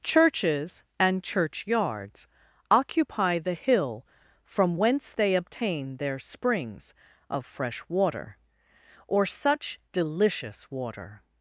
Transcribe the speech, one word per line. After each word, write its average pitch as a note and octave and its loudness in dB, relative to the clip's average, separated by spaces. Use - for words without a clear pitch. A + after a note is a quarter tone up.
Churches F3 2
and F#3 4
churchyards D#3 -2
occupy G#3+ 2
the E3+ -2
hill D3+ 2
from F3+ 2
whence A#3 0
they G3+ 2
obtain D#3+ -4
their C#3 -4
springs C#3+ -4
of C#3 -4
fresh - -6
water, D#3+ -2
or G3 2
such - -2
delicious E3 0
water! G#2+ -8